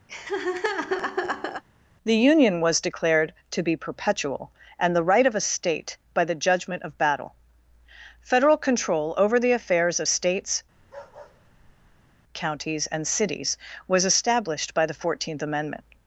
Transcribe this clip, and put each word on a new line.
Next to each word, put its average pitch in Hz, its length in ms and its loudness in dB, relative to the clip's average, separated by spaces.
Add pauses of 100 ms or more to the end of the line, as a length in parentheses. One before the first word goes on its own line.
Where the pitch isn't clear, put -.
(2000)
The 226 100 4
union 233 460 6
was 165 180 2
declared 160 540 0 (180)
to 185 100 -2
be 165 140 0
perpetual - 760 -4 (260)
and 175 160 2
the 170 80 4
right 208 220 6
of 226 100 2
a 190 60 0
state - 560 -4 (160)
by 175 100 2
the 165 120 -2
judgment 180 480 -2
of 156 140 -12
battle. 147 380 0 (880)
Federal 277 340 6
control 180 600 0
over 208 200 4
the 247 140 2
affairs 175 480 2
of 156 80 -2
states, - 560 -2 (1700)
counties, 156 540 -6
and 156 200 -4
cities - 520 -4 (280)
was 185 180 2
established 196 680 0
by 160 140 2
the 156 100 -10
fourteenth 156 460 -4
amendment. 151 420 -4 (220)